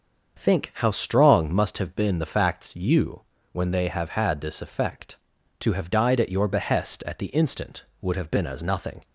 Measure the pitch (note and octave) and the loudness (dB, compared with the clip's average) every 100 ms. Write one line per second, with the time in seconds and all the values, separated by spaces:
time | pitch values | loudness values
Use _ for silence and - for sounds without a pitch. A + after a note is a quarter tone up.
0 | _ _ _ - - F3+ - - A2+ - | _ _ _ -2 2 2 0 -2 0 0
1 | - A#2+ D3+ G#2 D#2 F#2 G#2 - F2+ - | 0 6 8 6 4 2 0 -2 -4 -2
2 | G#2 F2 D#2+ G#2 F2+ - - - F#2+ D#3 | 0 0 0 0 0 -2 -12 -6 2 2
3 | D2+ - _ _ _ F2 F2+ F2+ F2+ F2+ | 2 -6 _ _ _ -4 0 0 -2 -2
4 | E2+ - G#2 D2+ D#2 - F2+ - G#2 - | -4 -2 -2 -2 -6 -8 -8 -4 -4 -4
5 | - - _ _ _ _ A2+ F#2 F2 G#2+ | -20 -20 _ _ _ _ -2 0 0 0
6 | A#2+ B2+ G#2+ F#2 G2+ G2 - F2 - - | 2 2 0 0 0 -2 0 -2 -2 -8
7 | - - G2 D3+ D#3+ - - - _ _ | -8 -8 -4 0 0 -2 -8 -12 _ _
8 | F#2 F2 E2+ G2+ D2+ C2 E2+ G2 - - | -4 -2 -2 -2 -2 -4 -2 -2 -4 -12
9 | _ | _